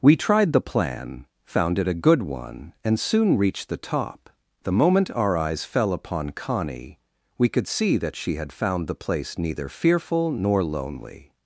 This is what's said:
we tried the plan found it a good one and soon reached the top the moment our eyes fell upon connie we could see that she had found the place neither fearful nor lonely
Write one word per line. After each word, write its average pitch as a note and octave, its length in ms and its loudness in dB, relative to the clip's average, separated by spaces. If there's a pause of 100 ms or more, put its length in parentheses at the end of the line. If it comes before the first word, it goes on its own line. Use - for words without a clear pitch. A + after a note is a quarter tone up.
we D3 120 10
tried G#3 360 2
the C3+ 100 4
plan B1+ 640 -4 (200)
found F2 320 0
it F#2 100 0
a F2+ 60 0
good C3 300 4
one C2 500 -10 (100)
and A2 160 2
soon G#3+ 380 2
reached G2 320 0
the E2 80 -4
top - 540 -8 (320)
the - 80 -2
moment F3+ 400 4
our G2+ 260 0
eyes D#2+ 260 -2
fell G#2+ 300 -2
upon D#2+ 380 -6
connie D2 680 -6 (400)
we A#2+ 120 2
could - 180 0
see G3 300 0
that D#2+ 180 -4
she E2+ 200 -4
had D2+ 160 -8
found F#2 360 -2
the D#2+ 80 -4
place - 420 -4
neither D#2 320 -4
fearful E3 640 0
nor G2+ 320 2
lonely C#2 680 -8 (140)